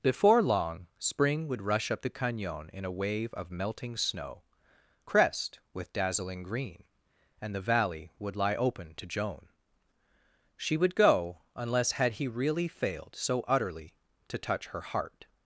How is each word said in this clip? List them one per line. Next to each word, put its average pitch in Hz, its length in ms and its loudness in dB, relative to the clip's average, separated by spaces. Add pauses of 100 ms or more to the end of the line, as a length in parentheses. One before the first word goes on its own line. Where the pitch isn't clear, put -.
Before 202 380 6
long 90 460 0 (100)
spring 151 500 0
would 123 140 -4
rush 104 300 0
up 110 100 -2
the 131 80 -2
cañon 95 640 -4
in 95 140 -8
a 92 60 -2
wave 104 440 -2
of 92 160 -8
melting 110 460 -4
snow, 69 440 -4 (640)
crest - 540 2 (140)
with 92 200 -8
dazzling 92 480 -2
green, 101 440 -8 (540)
and 104 140 -6
the 98 80 -2
valley 95 560 0
would 101 180 -6
lie 101 200 2
open 92 400 -2
to - 100 -12
Joan. 104 420 -4 (1080)
She - 180 -2
would 180 200 2
go 98 460 4 (140)
unless 120 380 0
had 123 200 2
he 139 140 -4
really 151 400 -2
failed - 480 -4
so 127 320 0
utterly 90 460 0 (340)
to - 120 -6
touch - 280 -2
her - 140 -6
heart? - 460 -6 (180)